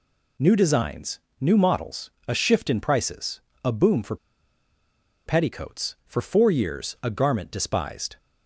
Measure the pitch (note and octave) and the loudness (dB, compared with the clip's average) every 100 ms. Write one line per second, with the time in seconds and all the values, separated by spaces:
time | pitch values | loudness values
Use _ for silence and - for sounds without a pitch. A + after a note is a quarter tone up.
0 | _ _ _ _ C#3+ G#3+ F3 C#3 D#2 D2+ | _ _ _ _ 4 4 4 2 -2 -8
1 | - - _ _ C3+ G#3+ F#3 G#2+ - - | -12 -14 _ _ 2 4 4 0 -4 -14
2 | - _ - A#2+ - A3+ - A2 - C3+ | -16 _ -6 -4 2 2 2 -2 0 0
3 | - - - - _ _ B2+ G#2+ G3 D#3 | -2 -8 -12 -12 _ _ -6 2 2 2
4 | G2+ G#2+ _ _ _ _ _ _ _ _ | -2 -10 _ _ _ _ _ _ _ _
5 | _ _ - E3 D#3+ - D2 - - - | _ _ -2 0 0 -4 -14 -10 -12 -12
6 | _ B2+ - G3 A3+ D3+ F2+ C#2 - - | _ -6 0 4 4 4 0 -2 -10 -8
7 | A#2+ G2+ C#3 A2+ - G2 - G2+ C#2 A1+ | -8 0 0 0 -4 -8 -4 -4 -4 -10
8 | - - _ _ | -12 -12 _ _